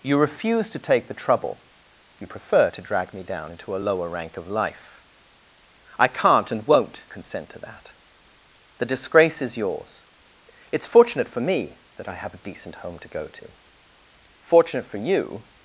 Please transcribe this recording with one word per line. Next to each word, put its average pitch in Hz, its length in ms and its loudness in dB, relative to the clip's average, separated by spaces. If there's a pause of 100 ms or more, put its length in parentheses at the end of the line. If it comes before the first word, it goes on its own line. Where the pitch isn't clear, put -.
You 143 140 2
refuse 214 540 0
to - 80 -8
take - 280 2
the - 60 -8
trouble; - 480 0 (560)
you - 80 -12
prefer 123 460 2
to - 100 -10
drag 90 320 -4
me 95 100 -12
down 82 300 -8
into 90 260 -8
a 95 40 -2
lower 95 320 -2
rank 82 260 -8
of 85 100 -10
life. 98 560 -6 (960)
I 123 100 4
can't 127 440 2
and 110 160 -6
won't 139 400 2
consent 87 420 -10
to - 100 -16
that. - 340 -18 (840)
The 127 60 -2
disgrace 156 560 2
is 123 160 -6
yours; - 480 -6 (640)
it's - 160 -4
fortunate 233 440 6
for 123 100 -6
me 131 380 -2 (180)
that 95 140 -12
I 90 40 -10
have 90 200 -10
a 92 100 -20
decent 87 320 -12
home 87 220 -12
to 92 100 -18
go 78 200 -8
to.' - 260 -20 (880)
'Fortunate 165 440 4
for - 120 -10
you! 120 460 -2 (200)